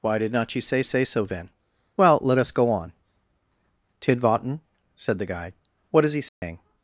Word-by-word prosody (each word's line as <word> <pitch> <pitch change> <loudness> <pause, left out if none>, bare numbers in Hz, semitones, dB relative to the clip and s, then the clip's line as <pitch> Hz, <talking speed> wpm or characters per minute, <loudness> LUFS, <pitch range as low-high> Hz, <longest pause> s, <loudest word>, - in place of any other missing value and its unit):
"Why 110 0 -1
did 110 0 -3
not 115 -2 -2
you 125 - -2
say 130 +2 0
say 130 0 0
so 110 - +1
then? 95 -1 -10 0.5
Well, 175 -6 +7
let 130 -1 +2
us 130 - +4
go 120 -2 +2
on." 90 -6 -3 1.1
"Tidvatten," 125 +3 0 0.4
said - - -3
the 105 - -6
guide. 90 -1 -9 0.4
"What 155 -1 +5
is 150 - 0
he 145 - -2
saying?" 85 -8 -6
120 Hz, 185 wpm, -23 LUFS, 95-130 Hz, 1.1 s, Well